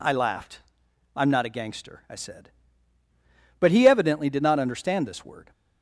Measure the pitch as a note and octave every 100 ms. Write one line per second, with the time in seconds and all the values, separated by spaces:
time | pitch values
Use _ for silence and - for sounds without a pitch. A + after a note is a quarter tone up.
0 | D#3 C3+ A#2+ F#2+ - - _ _ _ _
1 | _ - C#3 C3+ A#2 A#2 A2 - - -
2 | _ - - F2+ F2+ _ _ _ _ _
3 | _ _ _ _ _ _ F3+ G3+ C4 B3+
4 | D#3+ D3+ C#3+ C#3 D3+ D3+ B2+ A#2+ - F#3+
5 | B2 - - - - _ _ _